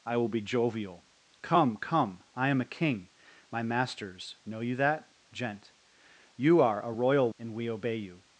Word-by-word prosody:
I 120 +1 -1
will 120 -1 +2
be 115 +2 -2
jovial. 110 -5 -2 0.4
Come, 110 -3 +4
come, 120 - 0 0.2
I 130 +2 +2
am 135 -2 +3
a - - -3
king; 125 - -2 0.4
My 115 +1 -3
masters, 115 -6 -3
know 110 +1 -9
you 120 +2 -3
that? 145 +3 +2 0.3
Gent. 105 -3 -8 0.6
You 160 +7 +7
are 105 -1 +4
a 120 - -6
royal 125 +2 +3
and 115 -1 -10
we 115 +1 -4
obey 115 +1 -3
you. 95 -4 -10
115 Hz, 170 wpm, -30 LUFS, 105-125 Hz, 0.6 s, You